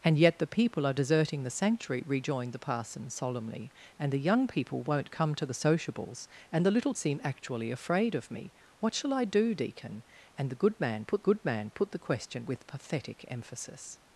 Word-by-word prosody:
"And 160 -2 +6
yet 170 +1 +8
the 160 - +1
people 195 -6 +2
are 135 - +1
deserting 150 +1 +3
the 125 - -4
sanctuary," 195 - 0
rejoined 130 -2 -1
the 130 - -11
parson 120 -1 -5
solemnly, 120 -3 -5 0.3
"and 145 -2 0
the 140 - +2
young 210 - +4
people 145 - -3
won't 145 -2 -1
come 155 -2 +1
to 155 - -2
the 130 - -6
sociables, 150 -3 0 0.2
and 165 +2 +3
the 195 - +7
little 245 +4 +2
seem 150 -6 -1
actually 125 -5 -4
afraid 175 - +1
of - - -6
me. - - -11 0.3
What 225 +1 +1
shall 285 -2 0
I 260 -2 +2
do, 210 +3 +4
deacon?" 115 - -7 0.3
and 135 -2 -2
the 130 - -9
good 210 +2 +4
man 110 -2 -1
put 205 - -1
good 205 +2 +4
man 105 -2 -1
put 200 0 -1
the 180 - -6
question 125 -6 -4
with 130 -3 -6
pathetic 145 +1 -7
emphasis. 120 -2 -10
150 Hz, 200 wpm, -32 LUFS, 125-195 Hz, 0.3 s, yet